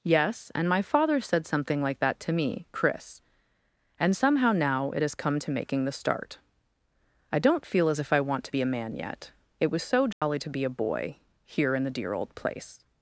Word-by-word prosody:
"Yes, 165 Hz, +5 st, +2 dB
and 165 Hz, +1 st, +1 dB
my 180 Hz, +2 st, +4 dB
father 295 Hz, +6 st, +3 dB
said 170 Hz, -7 st, 0 dB
something 150 Hz, -1 st, -1 dB
like 135 Hz, -2 st, -1 dB
that 135 Hz, -, +1 dB
to 165 Hz, -, -2 dB
me, 160 Hz, -5 st, -1 dB
Chris; -, -, -1 dB, 0.8 s
and 190 Hz, +3 st, +3 dB
somehow 265 Hz, -3 st, +5 dB
now 140 Hz, -7 st, +1 dB
it 150 Hz, -, -1 dB
has 150 Hz, -1 st, 0 dB
come 145 Hz, -1 st, -1 dB
to 150 Hz, +1 st, -4 dB
making 135 Hz, -1 st, -1 dB
the 135 Hz, -, -1 dB
start -, -, -4 dB, 0.9 s
I -, -, +2 dB
don't 295 Hz, +3 st, +3 dB
feel 175 Hz, -4 st, +3 dB
as 155 Hz, -1 st, +1 dB
if 145 Hz, -, -5 dB
I 150 Hz, -, +6 dB
want 140 Hz, -1 st, -1 dB
to -, -, -12 dB
be 135 Hz, -2 st, 0 dB
a 130 Hz, 0 st, 0 dB
man 115 Hz, -3 st, -4 dB
yet. -, -, -9 dB, 0.3 s
It 160 Hz, -, +2 dB
was 165 Hz, +1 st, 0 dB
so 255 Hz, +7 st, +3 dB
jolly 150 Hz, -, -1 dB
to 145 Hz, +3 st, -7 dB
be 135 Hz, -1 st, -4 dB
a 130 Hz, -, 0 dB
boy 115 Hz, -3 st, -3 dB, 0.3 s
here 140 Hz, -4 st, 0 dB
in 135 Hz, -, +1 dB
the 135 Hz, -, -1 dB
dear 130 Hz, -2 st, -5 dB
old -, -, -4 dB
place. -, -, -7 dB
150 Hz, 215 wpm, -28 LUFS, 135-180 Hz, 0.9 s, I